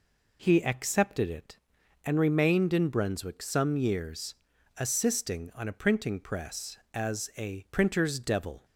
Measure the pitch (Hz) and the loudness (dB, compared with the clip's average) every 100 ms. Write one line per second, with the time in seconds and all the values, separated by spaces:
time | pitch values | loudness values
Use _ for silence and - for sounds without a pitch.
0 | _ _ _ _ 185 170 131 127 - - | _ _ _ _ 4 4 4 -4 -2 0
1 | 202 - 92 78 - - _ _ _ _ | 2 0 -2 -4 -12 -20 _ _ _ _
2 | - 151 156 151 156 180 185 170 165 120 | -2 2 4 4 4 4 2 2 2 2
3 | 101 95 95 - - 143 143 147 123 95 | 0 -2 -8 -10 -4 0 0 2 2 0
4 | 80 80 - - _ _ _ - 131 - | -4 -10 -12 -14 _ _ _ -6 -4 0
5 | 233 226 - 85 85 - 110 - 202 214 | 0 0 -4 -6 -8 -8 -8 0 0 2
6 | 127 98 - 95 78 - - - _ 113 | 0 -4 -4 -8 -6 -12 -12 -16 _ -4
7 | 110 104 - - 107 98 - - 196 180 | -4 -4 -8 -8 -8 -8 -4 2 2 2
8 | 160 139 123 101 85 69 _ | 0 -2 0 0 -2 -12 _